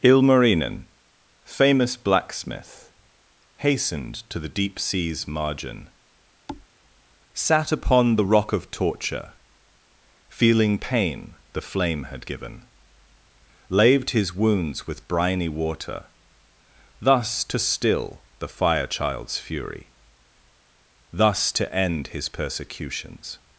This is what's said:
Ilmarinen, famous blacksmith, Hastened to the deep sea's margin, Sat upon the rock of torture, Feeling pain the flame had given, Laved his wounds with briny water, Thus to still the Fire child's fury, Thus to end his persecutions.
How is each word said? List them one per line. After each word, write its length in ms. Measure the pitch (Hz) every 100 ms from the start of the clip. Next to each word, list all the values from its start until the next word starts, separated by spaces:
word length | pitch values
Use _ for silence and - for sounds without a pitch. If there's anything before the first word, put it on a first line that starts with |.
Ilmarinen, 800 | 123 135 135 131 120 87 62 50 98 _ _ _ _ _
famous 520 | - - 139 135 123
blacksmith, 920 | - 101 92 - - - 50 - - - _ _ _ _ _ _ _
Hastened 680 | 143 131 - 78 58 55 -
to 80 | 82
the 100 | 78
deep 300 | 101 98 -
sea's 480 | - 95 85 76 -
margin, 640 | 76 76 73 65 53 - _ _ _ _ _ - - _ _ _ _ _ _ _
Sat 380 | - - 156 151
upon 460 | 156 - 127 120 110
the 80 |
rock 280 | 98 107 101
of 180 | 92 -
torture, 680 | - 90 - - 65 - - _ _ _ _ _ _ _ _ _
Feeling 500 | - 117 110 107
pain 600 | 101 - 127 92 60 50 - _
the 80 | 80
flame 440 | - 98 87 78
had 220 | 67 67 -
given, 400 | 67 60 57 - _ _ _ _ _ _ _ _ _ _
Laved 420 | 95 117 139 123
his 200 | 117 95
wounds 540 | 87 110 101 80 69 -
with 220 | 76 -
briny 400 | 87 90 92 82
water, 560 | 78 80 80 - 50 - _ _ _ _ _ _ _ _ _
Thus 420 | 117 131 113 - -
to 120 | 123
still 640 | - - 117 85 50 - _ _
the 100 | 78
Fire 380 | - 90 80 67
child's 540 | - 73 62 57 -
fury, 480 | - 78 52 50 - _ _ _ _ _ _ _ _ _ _ _ _
Thus 400 | 90 107 95 -
to 200 | - -
end 340 | 92 92 82 69
his 200 | 76 -
persecutions. 1120 | - 73 - 71 - 71 - - 50 - - _